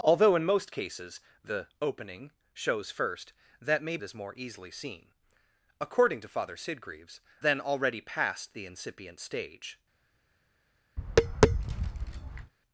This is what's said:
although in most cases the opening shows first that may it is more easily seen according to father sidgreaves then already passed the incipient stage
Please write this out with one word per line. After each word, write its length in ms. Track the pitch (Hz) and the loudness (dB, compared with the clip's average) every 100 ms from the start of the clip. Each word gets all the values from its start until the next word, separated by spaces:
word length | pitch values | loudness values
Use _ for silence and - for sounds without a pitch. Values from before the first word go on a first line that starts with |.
although 320 | 208 165 214 | 6 8 8
in 80 | 175 | 6
most 280 | 165 202 - | 4 2 0
cases 480 | - 92 - 90 - _ _ | -6 -6 -8 -12 -14 _ _
the 240 | - 104 87 _ | -6 -6 -6 _
opening 520 | 147 - 104 92 143 _ _ | -4 -4 -12 -12 -14 _ _
shows 340 | - - 113 98 | -4 -2 0 -4
first 440 | - 117 87 - _ - - | -4 -4 -4 -14 _ -20 -10
that 220 | 123 151 | 0 0
may 140 | 160 165 | 0 -6
it 60 | |
is 100 | 101 | -8
more 220 | 113 98 123 | -8 -10 -8
easily 340 | 127 98 90 | -10 -10 -14
seen 420 | - 143 87 - _ _ _ _ _ _ _ | -10 -10 -10 -18 _ _ _ _ _ _ _
according 400 | - - 247 127 | -2 4 6 4
to 80 | 101 | -4
father 280 | - 101 87 | -4 -4 -6
sidgreaves 640 | - 147 - 78 82 - _ - | -8 -8 -10 -14 -18 -20 _ 0
then 200 | 151 139 | 2 2
already 400 | 139 143 131 117 | 0 2 2 0
passed 540 | - 165 120 90 - | -6 0 0 -2 -10
the 120 | 113 92 | -12 -12
incipient 520 | 90 127 - 90 87 | -10 -12 -10 -16 -14
stage 600 | - 127 76 82 - - _ _ _ _ _ _ _ _ _ _ _ - - - - - - - - - - - - - - - - _ _ | -6 -6 -6 -10 -14 -14 _ _ _ _ _ _ _ _ _ _ _ -8 4 4 4 6 6 6 0 -2 -2 -2 -6 -8 -10 -12 -14 _ _